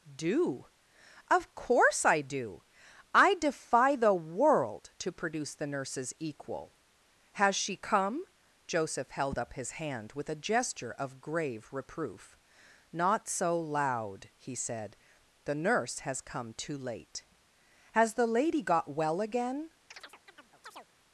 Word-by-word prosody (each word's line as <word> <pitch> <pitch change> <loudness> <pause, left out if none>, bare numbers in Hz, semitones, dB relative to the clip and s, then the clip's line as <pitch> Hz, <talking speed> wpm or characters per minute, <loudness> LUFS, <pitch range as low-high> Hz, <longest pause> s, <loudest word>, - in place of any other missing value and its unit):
"Do?" 280 - 0 0.6
"Of 350 0 +3
course 265 +4 +5
I 150 - +6
do! 135 -4 -8 0.5
I 375 +3 +9
defy 275 -5 +4
the 220 -6 +5
world 200 - +2
to 190 - -5
produce 160 -5 -6
the 150 - -6
nurse's 135 -2 -5
equal. 155 -2 -10 0.5
Has 200 -1 +4
she 195 -1 0
come?" 210 - 0 0.4
Joseph 160 -2 -2
held 140 -1 -3
up 120 - -5
his 130 -5 -7
hand 130 -9 -7
with 145 +1 -8
a 155 -1 -7
gesture 245 +8 -1
of 135 -1 -9
grave 145 -9 -5
reproof. 135 -1 -10 0.5
"Not 185 +6 +2
so 170 -3 +1
loud," 130 -10 -3
he 130 -2 -12
said. 115 -4 -5 0.5
"The 145 - -3
nurse 150 - +1
has 135 -3 -5
come 115 -3 -9
too 150 +4 -7
late." 125 -4 -10 0.7
"Has 225 0 +4
the 240 -1 +2
lady 285 +7 +2
got 170 -7 +2
well 155 +4 -1
again?" 250 +8 -3
160 Hz, 130 wpm, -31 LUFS, 135-225 Hz, 0.7 s, I